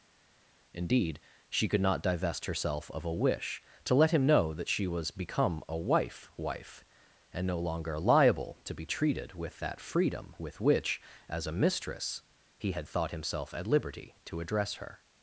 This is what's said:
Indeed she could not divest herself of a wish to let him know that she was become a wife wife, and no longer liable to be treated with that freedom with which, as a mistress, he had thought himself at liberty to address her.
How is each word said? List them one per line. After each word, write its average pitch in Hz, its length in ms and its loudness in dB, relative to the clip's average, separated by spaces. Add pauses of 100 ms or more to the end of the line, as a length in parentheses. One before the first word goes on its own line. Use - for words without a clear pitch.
(720)
Indeed 87 460 0 (300)
she - 180 0
could 95 140 2
not 95 220 2
divest 87 420 0
herself 78 460 -4
of 78 160 -4
a 82 60 0
wish - 500 -2 (220)
to 127 100 2
let 156 160 6
him 139 160 4
know 98 260 4
that 80 160 -4
she 98 180 0
was 85 240 -2
become 92 560 -2
a 82 100 -4
wife 101 600 -2
wife, - 480 -6 (480)
and 92 140 -2
no 90 120 0
longer 80 400 -2
liable 120 680 4
to - 100 -6
be - 100 -6
treated 98 480 -2
with 85 280 -6
that - 200 -4
freedom - 560 -2
with 78 240 -8
which, 110 400 2 (260)
as 82 200 -4
a 78 60 -4
mistress, - 680 -2 (380)
he 95 140 -2
had 78 140 -4
thought 82 260 -2
himself 78 420 -6
at 90 120 -6
liberty 113 500 -2 (100)
to 82 140 -6
address 101 340 -2
her. - 280 -12 (200)